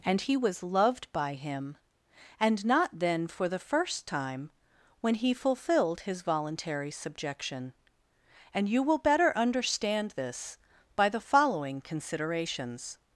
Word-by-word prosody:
And 190 +1 +2
He 275 - +1
was 225 -9 0
loved 195 +7 +2
by 140 -1 -2
Him, 140 0 -8 0.6
and 220 -1 +3
not 305 +9 +5
then 170 -1 0
for 180 +2 -2
the 185 +1 -4
first 310 - -1
time, 135 0 -5 0.5
when 230 0 +2
He 250 +3 +2
fulfilled 260 - +1
His 190 -3 -6
voluntary 155 -3 -3
subjection; 140 -4 -7 0.8
and 200 +1 +1
you 245 +6 +3
will 315 +2 +4
better 305 +2 +5
understand 225 -3 +1
this 125 -2 -7 0.4
by 205 0 +5
the 230 +1 -4
following 155 - +3
considerations. 155 -4 -5
185 Hz, 130 wpm, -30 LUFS, 150-240 Hz, 0.8 s, not